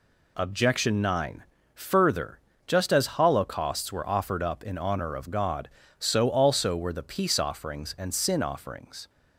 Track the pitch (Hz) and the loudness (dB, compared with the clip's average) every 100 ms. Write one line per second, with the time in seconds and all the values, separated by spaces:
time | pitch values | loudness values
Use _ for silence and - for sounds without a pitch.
0 | _ _ _ - 92 98 120 127 120 104 | _ _ _ -6 -4 2 2 4 2 2
1 | 101 90 71 50 - _ _ - - 190 | 2 0 -2 -8 -20 _ _ -18 2 4
2 | 180 92 - - _ _ - 175 180 151 | 4 2 -6 -10 _ _ 0 0 4 2
3 | 127 - 165 123 92 - 76 - - 92 | 2 2 4 4 2 -2 -4 -4 -6 -6
4 | - 98 - 92 85 78 - 87 92 98 | -2 -2 -2 -2 -2 -4 -8 -4 -2 -2
5 | 82 67 80 104 98 73 65 - - _ | -4 -6 -6 -2 -2 -4 -8 -18 -20 _
6 | - 110 120 131 139 135 104 87 87 85 | 0 2 2 6 4 4 0 -2 -4 -6
7 | - - 190 - 76 71 78 73 78 - | -8 -6 -2 0 -2 -4 -8 -8 -10 -8
8 | 92 - - 180 78 69 - 50 - - | -6 -2 0 0 0 -4 -10 -14 -14 -18
9 | - _ _ | -18 _ _